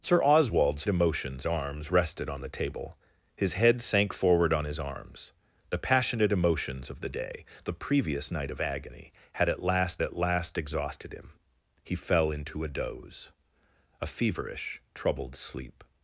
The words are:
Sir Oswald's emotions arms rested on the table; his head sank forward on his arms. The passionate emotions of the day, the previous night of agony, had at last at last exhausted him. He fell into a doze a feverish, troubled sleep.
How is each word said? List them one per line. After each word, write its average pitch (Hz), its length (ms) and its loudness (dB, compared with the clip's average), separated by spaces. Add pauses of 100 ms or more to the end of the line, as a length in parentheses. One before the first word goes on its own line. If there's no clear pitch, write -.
Sir - 200 6
Oswald's 85 640 4
emotions 82 600 0
arms 76 440 -2
rested 82 380 2
on 71 140 -6
the 69 120 -10
table; 65 400 -6 (440)
his 95 160 2
head 117 260 4
sank 104 320 4
forward 85 400 4
on 76 120 0
his 76 140 -2
arms. 67 540 -8 (380)
The - 80 -2
passionate 120 520 2
emotions 80 600 0
of 76 100 -12
the 98 80 -4
day, - 380 -8 (180)
the 87 80 -4
previous 82 580 0
night 76 200 -4
of 73 100 -8
agony, 71 540 -6 (180)
had 87 160 2
at 85 140 -2
last 92 400 0
at 76 140 -2
last 87 420 0
exhausted 73 560 -4
him. - 180 -14 (540)
He 90 100 -2
fell 82 340 2
into 76 360 -4
a 73 40 -6
doze 60 640 -8 (680)
a - 60 -4
feverish, - 760 -4 (100)
troubled 69 440 -2
sleep. - 480 -8 (180)